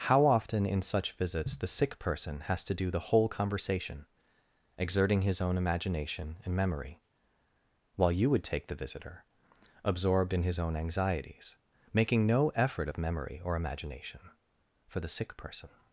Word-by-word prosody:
How 135 Hz, +3 st, +6 dB
often 110 Hz, -6 st, +3 dB
in 100 Hz, 0 st, 0 dB
such 95 Hz, +1 st, +2 dB
visits 85 Hz, -3 st, -1 dB
the -, -, -5 dB
sick -, -, +6 dB
person 75 Hz, -, -2 dB
has 95 Hz, -1 st, +2 dB
to -, -, -2 dB
do 95 Hz, 0 st, -3 dB
the 85 Hz, +2 st, -5 dB
whole 110 Hz, 0 st, +6 dB
conversation, 95 Hz, -7 st, -3 dB, 0.7 s
exerting 95 Hz, +2 st, +3 dB
his 95 Hz, -2 st, +2 dB
own 90 Hz, 0 st, 0 dB
imagination 85 Hz, -3 st, -3 dB
and 90 Hz, -1 st, -4 dB
memory, 90 Hz, -6 st, -3 dB, 0.9 s
while 90 Hz, -2 st, +4 dB
you 95 Hz, +8 st, +2 dB
would 130 Hz, -, +2 dB
take -, -, -4 dB
the -, -, -9 dB
visitor, -, -, -9 dB, 0.6 s
absorbed 95 Hz, -1 st, +2 dB
in 90 Hz, -, +1 dB
his 90 Hz, 0 st, -1 dB
own 85 Hz, -2 st, -2 dB
anxieties, 85 Hz, 0 st, -3 dB, 0.4 s
making 110 Hz, +1 st, +3 dB
no 130 Hz, +8 st, +4 dB
effort 115 Hz, -, 0 dB
of 75 Hz, -, -7 dB
memory 80 Hz, -2 st, -5 dB
or 85 Hz, -1 st, -2 dB
imagination, 75 Hz, -4 st, -8 dB, 0.7 s
for -, -, -6 dB
the -, -, -7 dB
sick -, -, +5 dB
person. -, -, -10 dB
90 Hz, 160 wpm, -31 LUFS, 85-100 Hz, 0.9 s, How